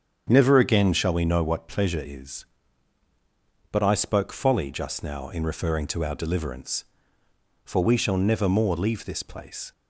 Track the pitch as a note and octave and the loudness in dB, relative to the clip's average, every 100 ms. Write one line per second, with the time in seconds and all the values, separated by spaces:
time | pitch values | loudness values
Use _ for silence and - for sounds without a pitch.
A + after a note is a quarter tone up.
0 | _ _ - B2 C3 C#3 A#2 G#2+ G2 E2+ | _ _ 4 6 8 6 6 4 4 2
1 | F#2+ E2+ E2 E2+ D#2 D#2+ - - G2 E2 | 0 0 2 2 0 -4 -4 -2 -2 -2
2 | C#2 C#2 C2 - - _ _ _ _ _ | -6 -12 -14 -16 -18 _ _ _ _ _
3 | _ _ _ _ _ _ _ G#2 G2 G#2 | _ _ _ _ _ _ _ 0 2 2
4 | - G#2 G2 - C3+ A#2 C#2 C#2 C#2+ - | 0 0 -2 -2 0 0 -2 -6 -8 -6
5 | D#2 C#2+ C#2 E2+ D#2+ - E2+ D#2+ D2+ E2+ | -8 -8 -8 -4 -4 -2 -2 -2 -2 -4
6 | D2+ D2 D#2+ F2 D2+ B1+ - - - _ | -4 -4 -2 -2 -4 -8 -8 -10 -10 _
7 | _ _ _ _ _ _ - G2 F2+ A#2+ | _ _ _ _ _ _ -4 0 2 2
8 | - F#2+ G2 A2 G2 G2+ G#2+ E2+ G#2 A2 | 2 0 2 2 2 2 0 0 -2 -4
9 | - E2+ - - - - - _ | -8 -10 -10 -14 -14 -16 -16 _